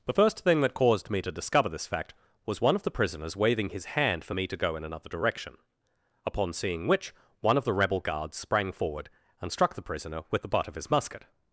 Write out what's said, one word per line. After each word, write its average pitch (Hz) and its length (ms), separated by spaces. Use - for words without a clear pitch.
The - 60
first 208 340
thing 165 160
that 135 140
caused 117 360
me 98 120
to 92 100
discover 107 360
this 78 200
fact - 260
was 107 140
one 139 160
of 202 80
the - 60
prisoners 80 460
waving 104 340
his 95 260
hand 110 280
for 95 120
me 95 140
to 95 100
go 82 180
in 78 80
another 80 260
direction, 87 480
upon 92 260
seeing 87 360
which - 260
one 117 160
of 135 60
the 110 100
rebel 95 260
guards 78 360
sprang 101 360
forward 76 360
and 90 120
struck - 240
the 101 60
prisoner 80 400
with 107 100
the 107 60
butt 95 200
of 82 80
his 78 140
musket. - 360